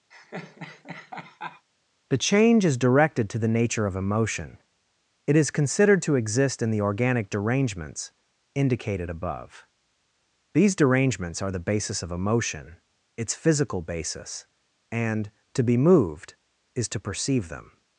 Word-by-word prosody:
The 135 - +1
change 220 - +5
is 150 -7 +3
directed 130 -2 +3
to 115 - -5
the 115 0 0
nature 115 -1 0
of 95 -2 -4
emotion. 95 - -3 0.7
It 145 - +3
is 155 -4 +4
considered 180 +6 +4
to 145 -4 +1
exist 125 +3 0
in 115 - -1
the 110 -1 -1
organic 110 +1 0
derangements 105 - -3 0.4
indicated 110 -10 -2
above. 80 -2 -10 0.9
These 190 +6 +4
derangements 130 - +1
are 95 0 -4
the 95 -3 -8
basis 105 0 -2
of 90 - -9
emotion, 90 - -3 0.4
its 115 -3 -3
physical 145 - 0
basis, 80 -1 -8 0.5
and 110 -2 -3 0.2
to 135 - +1
be 120 0 +2
moved 135 - +3 0.4
is - - -3
to - - -6
perceive 125 -10 -3
them. 70 -6 -15
115 Hz, 125 wpm, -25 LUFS, 100-135 Hz, 0.9 s, change